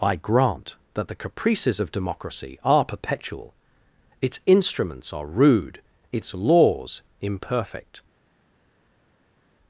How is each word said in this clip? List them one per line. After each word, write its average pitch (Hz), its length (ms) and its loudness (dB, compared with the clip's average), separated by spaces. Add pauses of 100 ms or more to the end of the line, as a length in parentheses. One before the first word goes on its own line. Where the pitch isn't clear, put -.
I 98 140 2
grant 110 600 0 (200)
that 104 120 -4
the - 80 -10
caprices - 640 -2
of 95 120 -4
democracy 85 720 -8
are 139 200 4
perpetual; - 680 -8 (680)
its - 240 -4
instruments 113 680 2
are 76 140 -8
rude; 101 540 4 (300)
its - 220 -4
laws 101 680 2 (200)
imperfect. - 800 -6 (1700)